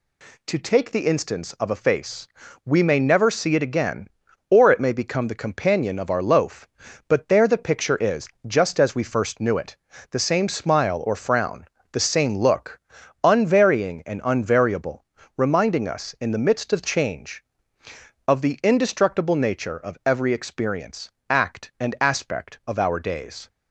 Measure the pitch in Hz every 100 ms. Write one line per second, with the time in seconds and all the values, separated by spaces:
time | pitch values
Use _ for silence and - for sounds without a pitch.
0 | _ _ - _ - 156 - 240 254 220
1 | - 156 - 95 85 - 104 104 131 87
2 | - - - _ - - - 160 170 143
3 | 135 180 220 - 165 156 139 151 117 65
4 | 98 _ _ _ _ 208 240 135 127 120
5 | 117 131 120 110 110 - 185 202 110 95
6 | 92 90 98 156 95 - - _ - -
7 | _ 151 - 196 226 233 - 151 - 139
8 | 110 80 - _ 113 120 180 - 143 123
9 | 113 113 104 - 113 98 - - _ -
10 | - 127 - 170 196 - 165 156 110 87
11 | 110 101 - 123 101 65 - _ _ 120
12 | - 165 139 98 98 98 - - _ -
13 | - _ 160 226 196 190 202 127 95 82
14 | - 104 - 127 107 120 123 95 80 76
15 | _ _ _ - 131 165 220 165 98 -
16 | - - 117 110 143 220 - 190 - 175
17 | 131 78 - - _ _ _ _ - -
18 | - _ - 135 143 - 202 247 240 -
19 | 196 - 165 160 120 95 - 82 101 90
20 | 135 127 127 120 - - 110 95 64 -
21 | - _ _ 139 110 - - _ 123 -
22 | 139 135 - 73 - - - 104 95 85
23 | 95 80 67 - - _ _